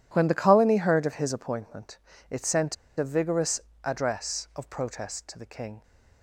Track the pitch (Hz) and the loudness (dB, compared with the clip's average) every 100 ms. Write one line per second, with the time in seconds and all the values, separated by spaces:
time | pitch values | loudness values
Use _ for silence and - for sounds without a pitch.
0 | _ 175 165 165 196 208 226 214 180 160 | _ 2 2 4 6 8 8 4 4 2
1 | 151 - 143 127 - 117 107 107 104 - | 2 -4 -4 -4 -4 -6 -6 -16 -16 -20
2 | _ - - 131 - 160 156 - _ - | _ -20 -12 -8 -2 0 0 -6 _ -4
3 | 135 151 165 165 156 - - _ 135 127 | 0 0 0 0 0 -4 -8 _ -6 -2
4 | 131 107 - - - - - - 123 - | -2 -2 -6 -8 -10 -14 -12 -6 -6 -6
5 | 104 - - 117 117 - 110 107 _ _ | -10 -10 -14 -18 -16 -12 -12 -12 _ _
6 | _ _ | _ _